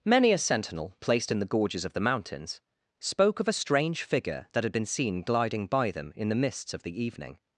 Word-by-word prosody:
Many 240 +1 +7
a 195 - +4
sentinel, 90 - -1
placed 120 -2 +1
in 115 - +2
the 100 - -1
gorges 105 +1 0
of - - -7
the - - -3
mountains, - - -2 0.4
spoke 205 +3 +3
of 225 - -1
a - - +5
strange 155 -2 +1
figure 65 - -2
that 120 - +1
had 115 - -2
been 115 -2 -1
seen 105 - -1
gliding 115 -1 0
by 130 -1 +2
them 75 -4 -9
in 110 -1 -4
the 110 - +1
mists 135 +1 -1
of - - -10
the 85 +8 -6
evening. 120 0 -7
115 Hz, 220 wpm, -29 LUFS, 100-140 Hz, 0.4 s, Many